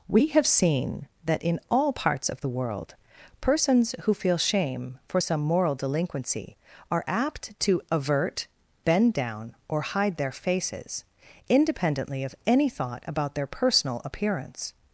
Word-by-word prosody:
We 230 Hz, +8 st, +5 dB
have 305 Hz, -2 st, +4 dB
seen 155 Hz, -, +4 dB, 0.2 s
that 160 Hz, -1 st, 0 dB
in 170 Hz, 0 st, 0 dB
all 275 Hz, +4 st, +3 dB
parts 140 Hz, -, 0 dB
of -, -, -7 dB
the 140 Hz, -, -3 dB
world 120 Hz, -5 st, -5 dB, 0.5 s
persons 260 Hz, -4 st, +4 dB
who 215 Hz, -, +2 dB
feel 180 Hz, -3 st, 0 dB
shame 130 Hz, -, 0 dB
for 185 Hz, -, +1 dB
some 165 Hz, -3 st, +1 dB
moral 165 Hz, 0 st, +2 dB
delinquency, 140 Hz, 0 st, -3 dB, 0.3 s
are 170 Hz, -1 st, 0 dB
apt 245 Hz, -4 st, -3 dB
to 190 Hz, -4 st, +3 dB
avert, 145 Hz, -3 st, 0 dB, 0.4 s
bend 200 Hz, +8 st, +4 dB
down, 115 Hz, -3 st, -5 dB
or 155 Hz, -1 st, -2 dB
hide 200 Hz, -2 st, -1 dB
their 140 Hz, -2 st, -2 dB
faces, 180 Hz, +6 st, -3 dB, 0.4 s
independently 160 Hz, -, +1 dB
of 135 Hz, -, -7 dB
any 265 Hz, +5 st, +5 dB
thought 125 Hz, -, -6 dB
about 145 Hz, -3 st, -3 dB
their 140 Hz, -1 st, -3 dB
personal 140 Hz, -, +2 dB
appearance. 210 Hz, 0 st, -4 dB
165 Hz, 145 wpm, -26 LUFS, 140-215 Hz, 0.5 s, We